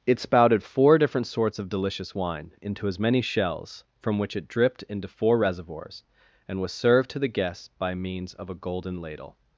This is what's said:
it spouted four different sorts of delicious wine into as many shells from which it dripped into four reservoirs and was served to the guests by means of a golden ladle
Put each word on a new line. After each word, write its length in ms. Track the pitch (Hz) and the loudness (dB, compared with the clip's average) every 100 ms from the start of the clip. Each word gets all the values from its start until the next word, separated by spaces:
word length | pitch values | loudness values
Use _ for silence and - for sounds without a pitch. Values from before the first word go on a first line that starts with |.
| - | 2
it 120 | 123 | 0
spouted 440 | - 123 117 110 | 4 6 6 4
four 340 | - - 139 156 | 0 4 6 6
different 300 | 147 131 117 | 4 0 -4
sorts 320 | - 110 - | -2 -2 -2
of 100 | 98 | -6
delicious 460 | 98 98 - 92 | -4 -4 -4 -8
wine 360 | 98 90 80 82 _ | -4 -4 -4 -10 _
into 260 | 104 98 104 | -10 -4 -4
as 100 | 90 | -2
many 240 | 110 127 | 0 0
shells 640 | 110 - 90 80 - - _ _ | 0 -2 -2 -4 -10 -18 _ _
from 180 | 117 104 | -4 -2
which 180 | 101 | -2
it 120 | 104 82 | -6 -6
dripped 360 | 117 127 - | 0 0 0
into 240 | - 101 95 | -10 -10 -10
four 300 | _ 110 117 | _ 2 4
reservoirs 680 | 101 90 82 78 - - _ _ _ _ - | 2 -2 -10 -14 -14 -20 _ _ _ _ -10
and 140 | 95 | -6
was 100 | 92 | -6
served 400 | - 120 123 127 | 0 4 4 4
to 80 | 143 | -4
the 80 | 135 | -4
guests 420 | 107 90 90 - _ | -2 -4 -6 -20 _
by 160 | 92 | -4
means 380 | 90 92 92 92 | -4 -6 -6 -8
of 140 | - 92 | -10 -12
a 60 | |
golden 460 | 87 92 90 90 90 | -8 -6 -6 -6 -8
ladle 340 | 82 76 67 _ _ | -10 -12 -14 _ _